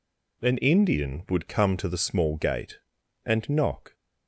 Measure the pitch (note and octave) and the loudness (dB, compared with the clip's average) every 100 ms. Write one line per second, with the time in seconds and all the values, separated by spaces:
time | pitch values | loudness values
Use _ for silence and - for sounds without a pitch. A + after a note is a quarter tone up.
0 | _ _ _ _ B2 B2+ C3+ F3+ G3 D2+ | _ _ _ _ -2 2 4 4 4 0
1 | C#2 D2 - F2+ - - G2+ F#2 F2+ F2 | -2 -6 -2 -2 -2 0 2 2 -2 -4
2 | - G2 D#2 D#2 D#2 B1 - - _ _ | -2 0 0 0 -2 -2 -8 -18 _ _
3 | _ _ - A2+ - D3 A2+ C2+ - _ | _ _ -2 -2 0 0 0 -4 -14 _
4 | _ _ | _ _